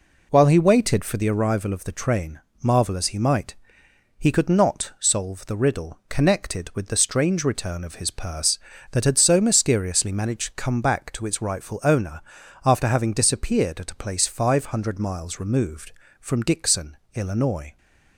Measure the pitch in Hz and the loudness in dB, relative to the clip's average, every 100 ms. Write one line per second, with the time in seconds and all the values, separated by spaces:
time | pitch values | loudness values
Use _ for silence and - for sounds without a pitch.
0 | _ _ _ 143 143 165 170 233 226 - | _ _ _ 6 8 6 6 4 4 0
1 | - 104 107 107 110 110 101 95 - - | 0 -2 -2 0 0 0 -2 -6 -8 -6
2 | - 113 80 80 _ _ 120 123 110 92 | -2 -2 -2 -12 _ _ 2 2 2 -2
3 | - 101 123 131 - - - _ _ _ | -4 -2 0 0 -4 -18 -20 _ _ _
4 | _ _ 151 151 160 185 180 - - - | _ _ 0 2 2 4 4 2 -12 -4
5 | - 104 95 95 - 104 135 131 82 - | -2 -2 -4 -10 -8 0 0 -2 -10 -16
6 | _ - 151 196 - 95 87 - 98 107 | _ 2 4 2 -4 -10 -6 -8 -4 -2
7 | - 127 160 185 139 110 95 87 87 - | 0 2 0 0 -2 -2 -6 -6 -8 -8
8 | 90 - 90 78 - - - - - 127 | -8 -6 -8 -2 -2 -2 -10 -20 -4 0
9 | 139 143 - 175 226 - - 113 90 87 | 2 2 4 4 4 2 4 2 2 -2
10 | 101 98 113 113 - - - 120 135 117 | -2 -2 -4 -4 -8 -6 -2 0 0 -2
11 | - - 107 - 104 95 - 107 147 151 | -6 -8 -6 -4 -4 -6 -8 -2 2 2
12 | 87 78 - - - - 135 123 120 123 | 0 -10 -20 -20 -20 -2 2 2 2 0
13 | 113 110 - - - 233 98 80 90 - | 0 0 0 0 -2 0 0 -4 -12 -10
14 | 101 92 - - 120 139 - 117 107 101 | -8 -4 -4 0 2 2 0 -4 -4 -4
15 | 104 90 82 - 95 131 95 78 - - | -4 -6 -10 -8 -2 0 -2 -6 -18 -20
16 | _ _ - 123 117 160 - - 76 - | _ _ -4 -2 0 0 0 -2 -4 -18
17 | _ 123 95 104 135 85 71 _ _ _ | _ -8 -4 0 0 -2 -10 _ _ _
18 | _ | _